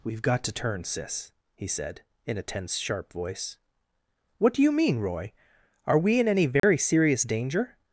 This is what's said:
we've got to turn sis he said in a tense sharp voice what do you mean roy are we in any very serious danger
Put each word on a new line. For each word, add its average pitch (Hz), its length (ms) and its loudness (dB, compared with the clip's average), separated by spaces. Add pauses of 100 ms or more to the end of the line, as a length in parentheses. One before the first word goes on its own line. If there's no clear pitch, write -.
we've 110 180 -6
got 123 240 0
to - 60 -4
turn 104 320 -6
sis - 480 -8 (220)
he 101 140 -10
said 82 340 -8 (240)
in 110 120 -4
a 92 60 -6
tense 92 340 -8
sharp - 340 -6
voice 87 460 -8 (800)
what 240 160 4
do - 80 0
you 294 100 6
mean 294 280 2
roy 90 340 -4 (520)
are 143 140 4
we 220 220 4
in 226 80 2
any 190 160 2
very 143 320 4
serious 160 460 4
danger 131 540 -2 (160)